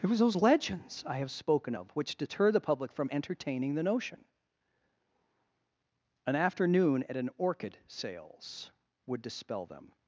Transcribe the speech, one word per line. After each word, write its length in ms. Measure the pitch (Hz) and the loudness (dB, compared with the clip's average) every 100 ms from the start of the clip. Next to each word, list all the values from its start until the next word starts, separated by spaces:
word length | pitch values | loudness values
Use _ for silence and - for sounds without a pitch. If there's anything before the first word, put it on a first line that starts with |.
It 60 | 185 | 2
was 120 | 226 | 4
those 180 | 233 196 | 4 6
"legends," 680 | 214 302 - 180 - - - | 6 4 2 -8 -8 -12 -6
I 120 | 131 | -4
have 120 | 131 | -4
spoken 460 | - - 147 - | -4 2 2 2
of 180 | 110 92 | -6 -6
which 220 | - 147 - | -6 -6 -6
deter 340 | 147 - 202 | -6 2 4
the 100 | 208 | 4
public 320 | - 139 135 | 2 -2 -2
from 180 | - 139 | -4 -2
entertaining 640 | 143 - 180 - 131 135 | -2 -2 -6 -4 -2 0
the 80 | 147 | 0
notion. 420 | 175 240 - - _ _ _ _ _ _ _ _ _ _ _ _ _ _ _ _ _ _ _ _ - | 0 -2 -4 -14 _ _ _ _ _ _ _ _ _ _ _ _ _ _ _ _ _ _ _ _ -4
An 100 | 143 | 0
afternoon 680 | 180 - 180 180 170 131 - | 0 2 4 6 4 2 0
at 80 | 131 | -4
an 140 | 123 - | -4 -2
orchid 400 | 180 170 104 - _ | -4 -2 -8 -10 _
sales 840 | - 117 87 78 - - - - _ _ _ - | -10 -10 -10 -14 -18 -16 -16 -18 _ _ _ -8
would 160 | 123 | -8
dispel 440 | 117 - - 107 87 | -6 -12 -8 -8 -8
them. 280 | 73 - _ | -14 -18 _